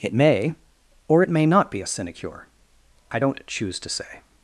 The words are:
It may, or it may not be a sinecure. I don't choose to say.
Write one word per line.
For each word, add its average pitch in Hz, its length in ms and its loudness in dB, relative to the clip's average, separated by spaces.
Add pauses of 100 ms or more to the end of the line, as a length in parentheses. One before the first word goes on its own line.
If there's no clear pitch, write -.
It - 140 -6
may, 135 400 2 (540)
or 165 140 6
it 180 100 4
may 156 180 4
not 180 240 4
be 101 100 -8
a 87 60 -10
sinecure. - 600 -10 (640)
I 117 80 -4
don't 135 300 -2
choose - 320 -6
to - 100 -14
say. - 340 -12 (200)